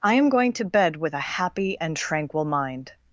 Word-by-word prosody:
I 205 +2 +5
am 285 +2 +6
going 250 -2 +3
to 230 -2 -3
bed 180 -5 +3
with 160 -1 -3
a 140 - -3
happy 185 +6 -2
and 160 -1 -4
tranquil 155 0 -2
mind. 135 -3 -4
165 Hz, 210 wpm, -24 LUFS, 150-205 Hz, -, am